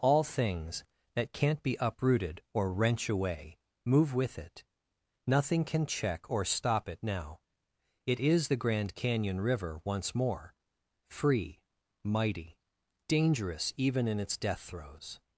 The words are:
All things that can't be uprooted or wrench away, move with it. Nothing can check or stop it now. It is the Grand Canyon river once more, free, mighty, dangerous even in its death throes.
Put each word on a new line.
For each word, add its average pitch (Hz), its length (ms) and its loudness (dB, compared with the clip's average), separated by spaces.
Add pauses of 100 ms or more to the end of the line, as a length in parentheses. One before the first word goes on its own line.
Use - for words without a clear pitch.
All 143 220 4
things 87 600 -2 (300)
that 120 180 -2
can't 147 300 0
be 127 180 -2
uprooted 113 640 0 (140)
or 98 180 2
wrench 113 340 2
away, 87 520 -4 (260)
move 139 300 4
with 127 240 -2
it. - 240 -16 (640)
Nothing 147 360 2
can 156 220 0
check 92 420 -4
or 110 160 0
stop 110 460 -2
it 85 140 -8
now. 87 380 -6 (680)
It 123 120 0
is 151 300 2
the 143 80 2
Grand 110 400 0
Canyon 107 460 0
river 95 420 -2
once 98 320 -2
more, 120 380 -2 (560)
free, 110 540 0 (380)
mighty, 104 560 -2 (520)
dangerous 151 680 2
even 131 320 2
in 104 140 0
its - 160 -4
death 98 240 -2
throes. - 580 -14 (180)